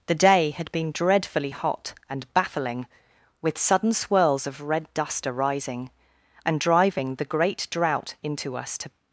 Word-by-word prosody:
The 170 - +2
day 185 -3 +7
had 160 0 -8
been 160 -1 -2
dreadfully 170 -4 +1
hot 145 - -4
and 135 -1 -9
baffling, 130 -9 -1 0.6
with 160 -1 -1
sudden 195 +4 +3
swirls 175 -10 +3
of 140 +1 -8
red 155 +1 -3
dust 150 -2 -3
arising, 135 -1 -3 0.6
and 160 -2 +1
driving 170 -6 +3
the 150 - -4
great 165 +7 0
drought 170 -2 -1
into 145 -3 -5
us. - - -5
To - - -9
155 Hz, 150 wpm, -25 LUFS, 140-170 Hz, 0.6 s, day